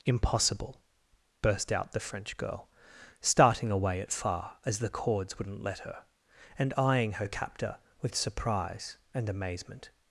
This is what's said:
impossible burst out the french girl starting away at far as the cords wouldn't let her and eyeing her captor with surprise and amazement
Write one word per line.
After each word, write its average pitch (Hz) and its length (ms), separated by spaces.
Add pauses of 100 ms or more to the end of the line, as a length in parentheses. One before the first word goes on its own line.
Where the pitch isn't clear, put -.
impossible - 760 (600)
burst 104 300
out 98 200
the 110 80
french - 380
girl - 300 (540)
starting 120 480
away 95 320
at - 100
far - 540
as 107 140
the 113 100
cords - 480
wouldn't 98 240
let 101 180
her - 260 (520)
and 135 180
eyeing 131 380
her 101 140
captor - 500 (240)
with - 140
surprise 95 840 (160)
and 117 160
amazement 95 640 (180)